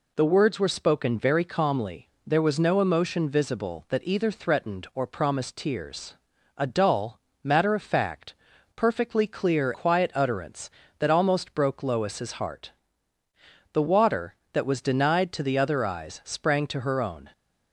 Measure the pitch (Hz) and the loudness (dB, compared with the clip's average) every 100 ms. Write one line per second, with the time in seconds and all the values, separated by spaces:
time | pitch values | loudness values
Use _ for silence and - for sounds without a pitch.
0 | _ - 156 190 208 - 196 - 170 151 | _ 0 4 6 4 2 -2 0 0 2
1 | 127 113 131 160 175 - 151 139 101 82 | 0 2 2 2 0 0 0 0 -4 -10
2 | _ _ - 156 156 143 165 196 190 165 | _ _ -2 2 2 2 2 4 2 2
3 | 175 175 156 147 143 110 95 82 _ 131 | 0 -2 0 0 0 -4 -6 -8 _ -4
4 | 175 196 220 - - 143 110 95 - - | -2 0 -2 -2 0 0 0 -10 -8 -6
5 | 127 - 147 139 123 - 156 113 73 - | -6 -2 0 0 -4 -8 -6 -6 -8 -12
6 | - - _ _ _ - 135 143 190 113 | -16 -20 _ _ _ -6 -4 2 2 2
7 | 110 - _ _ 139 151 196 208 - 151 | -2 -12 _ _ 0 2 2 -2 0 -2
8 | 98 76 - - _ _ _ - 233 233 | 0 -6 -18 -20 _ _ _ 0 0 0
9 | 233 220 214 - 180 156 131 - 170 175 | -2 0 -2 0 2 2 0 0 0 2
10 | 180 135 135 101 82 - - _ _ _ | 0 0 0 0 -6 -14 -18 _ _ _
11 | 151 160 190 185 - - 139 - 135 117 | 2 4 4 0 -2 0 0 0 -2 -2
12 | 104 - 120 - 92 71 - _ _ _ | -2 -6 -10 -6 -8 -8 -18 _ _ _
13 | _ _ _ _ - - _ 156 151 190 | _ _ _ _ -20 -20 _ -2 2 4
14 | 220 98 85 _ _ 151 123 135 - 131 | 4 0 -6 _ _ -4 -2 -2 0 2
15 | 143 175 185 - 135 131 139 143 107 87 | 2 2 -2 -4 -2 0 0 0 -2 -6
16 | 78 - - - 160 147 147 143 127 131 | -10 -16 -12 -4 0 0 -2 -4 -2 -2
17 | 107 78 67 _ _ _ _ | -2 -6 -16 _ _ _ _